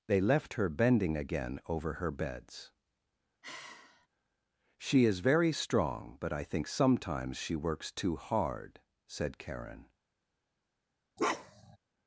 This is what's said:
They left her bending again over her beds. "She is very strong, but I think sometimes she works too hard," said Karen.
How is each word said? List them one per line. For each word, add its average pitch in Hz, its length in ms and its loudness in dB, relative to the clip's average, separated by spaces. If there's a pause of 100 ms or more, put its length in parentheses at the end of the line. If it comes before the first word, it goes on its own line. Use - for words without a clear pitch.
They 98 140 4
left 123 340 2
her 98 140 0
bending 101 460 4
again 69 520 -4
over 78 260 -2
her 82 180 -4
beds. 65 600 -10 (2000)
"She 131 300 6
is 95 140 4
very 156 320 4
strong, 65 680 0
but 82 140 -4
I 73 120 -4
think 78 220 -2
sometimes 76 720 0
she - 180 -6
works 78 380 -4
too 87 240 -2
hard," 65 640 -4 (260)
said - 300 -6
Karen. 57 520 -12 (2250)